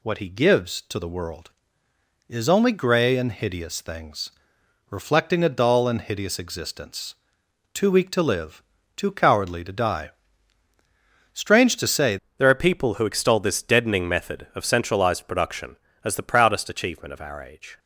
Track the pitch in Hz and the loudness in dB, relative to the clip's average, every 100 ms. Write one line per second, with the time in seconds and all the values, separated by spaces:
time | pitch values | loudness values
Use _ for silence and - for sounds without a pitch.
0 | 110 104 95 95 165 156 87 - _ - | -6 -6 -8 0 4 4 0 -12 _ -8
1 | 87 90 82 76 - _ _ _ _ _ | -6 -6 -8 -10 -20 _ _ _ _ _
2 | _ _ _ 117 117 190 247 202 123 120 | _ _ _ -4 2 4 4 0 2 4
3 | 123 127 127 - 110 87 80 - - 82 | 4 2 -2 -4 -6 -6 -10 -10 -10 -12
4 | 80 - - _ _ _ _ _ _ 101 | -12 -14 -14 _ _ _ _ _ _ -14
5 | - 151 160 175 170 127 120 123 123 113 | 0 0 2 0 0 2 2 4 2 -2
6 | - 101 98 - 87 90 78 - - - | -4 -6 -6 -8 -10 -10 -10 -12 -14 -12
7 | - - _ _ _ _ _ - 202 185 | -14 -16 _ _ _ _ _ -2 2 2
8 | 185 - 160 90 78 - _ _ _ - | 2 -2 0 0 -4 -16 _ _ _ -6
9 | 202 196 - 110 92 87 87 98 113 85 | -6 2 4 4 0 -8 -8 -2 -2 -2
10 | 73 _ _ _ _ _ _ _ _ _ | -8 _ _ _ _ _ _ _ _ _
11 | _ _ _ - - 214 254 - 110 - | _ _ _ -14 4 6 6 2 -2 0
12 | 135 98 _ _ 135 131 175 175 123 95 | 0 -2 _ _ 4 4 2 0 -4 -2
13 | 107 - - 110 98 - - 117 117 98 | -2 0 2 2 2 -4 2 2 4 -2
14 | 87 87 - - - 95 - 120 - 107 | 0 -2 -4 -14 -12 -10 -2 -2 0 2
15 | 92 85 - 90 85 - 64 - _ _ | 2 0 -4 -4 -4 -6 -14 -18 _ _
16 | 107 - - 123 113 101 - - 92 80 | -6 -6 0 4 4 2 -6 -8 -8 -10
17 | 76 71 76 73 65 76 - - | -14 -14 -14 -14 -16 -20 -20 -20